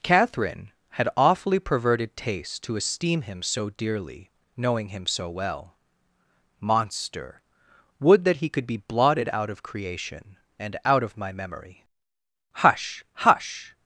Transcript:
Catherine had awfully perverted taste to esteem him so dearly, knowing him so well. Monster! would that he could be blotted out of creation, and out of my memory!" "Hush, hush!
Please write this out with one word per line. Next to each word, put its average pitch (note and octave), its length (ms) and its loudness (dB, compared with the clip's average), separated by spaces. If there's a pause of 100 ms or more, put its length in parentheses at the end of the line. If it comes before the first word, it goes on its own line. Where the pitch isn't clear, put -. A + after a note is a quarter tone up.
Catherine A#2 680 2 (200)
had - 240 0
awfully F#3 440 4
perverted A#2+ 560 0
taste - 480 -6
to A2+ 120 -4
esteem E3 480 -2
him F#2 200 -10
so G#2 260 -4
dearly, G2+ 600 -6 (260)
knowing A#2+ 320 -2
him F#2+ 160 -12
so F2+ 240 -4
well. F2 460 -6 (840)
Monster! G#2 840 -4 (580)
would F3+ 260 8
that F3+ 120 2
he D#3 120 -4
could B2+ 160 -2
be A#2 120 -4
blotted A#2+ 540 2
out G#2+ 180 -2
of G2+ 140 -12
creation, F#2 720 -10 (200)
and G#2+ 280 -8
out C3 180 4
of G#2+ 140 -8
my G2 140 -8
memory!" F#2 540 -14 (680)
"Hush, - 500 2 (100)
hush! - 600 2 (100)